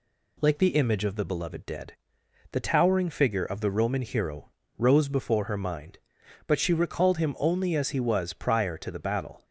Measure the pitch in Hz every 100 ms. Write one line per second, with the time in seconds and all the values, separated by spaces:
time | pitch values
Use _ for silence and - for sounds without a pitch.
0 | _ _ _ _ 151 147 185 156 123 104
1 | 104 104 87 87 85 - - 78 69 -
2 | _ _ _ _ - - - 156 180 190
3 | 180 - 131 101 90 101 107 98 117 131
4 | 123 123 85 76 - _ _ - 120 147
5 | 143 139 - 110 101 104 92 80 76 -
6 | _ _ - - - 147 - 165 170 -
7 | 185 170 156 - 165 180 185 160 135 139
8 | 120 104 85 - - 113 98 85 - 82
9 | 98 101 76 - _